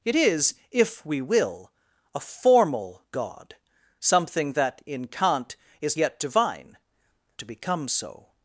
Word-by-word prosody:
It 235 - -1
is, 165 - +4 0.2
if 230 -2 +1
we 150 -3 -3
will, 345 - -1 0.4
a - - -5
formal 190 - +3
God, - - -8 0.4
something 165 -5 +2
that 135 -4 -1
in 130 -4 -8
Kant 145 -7 -1 0.3
is 150 +1 -2
yet 160 -1 -1
divine, 220 +11 -1 0.6
to - - -10
become 180 -6 -5
so. - - -4
155 Hz, 130 wpm, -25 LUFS, 140-225 Hz, 0.6 s, is